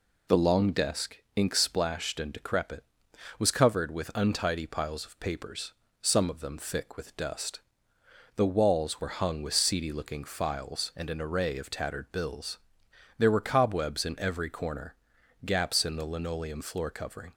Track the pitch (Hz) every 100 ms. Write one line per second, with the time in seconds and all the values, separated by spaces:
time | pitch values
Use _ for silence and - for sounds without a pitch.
0 | _ _ _ 92 85 90 101 85 76 -
1 | - - _ - 98 - - 92 82 80
2 | - - 76 - - 92 - 71 _ _
3 | _ - - - 107 - 127 98 80 80
4 | - - 104 101 87 85 80 - 78 78
5 | - - 98 82 - - - _ _ _
6 | - 113 90 76 73 73 - 76 - -
7 | - - - - - - _ _ _ _
8 | _ - - - 98 95 107 85 78 -
9 | 71 - 92 78 73 - - 92 80 73
10 | - 76 71 - 80 69 67 78 - -
11 | 80 80 78 87 87 67 67 - 71 69
12 | 69 - 80 62 - - _ _ _ -
13 | - - 113 107 - 135 123 90 76 73
14 | 85 82 95 85 82 - 82 69 - -
15 | _ _ _ _ 98 95 87 - 85 80
16 | 78 85 85 82 80 76 - 90 78 -
17 | 73 - 82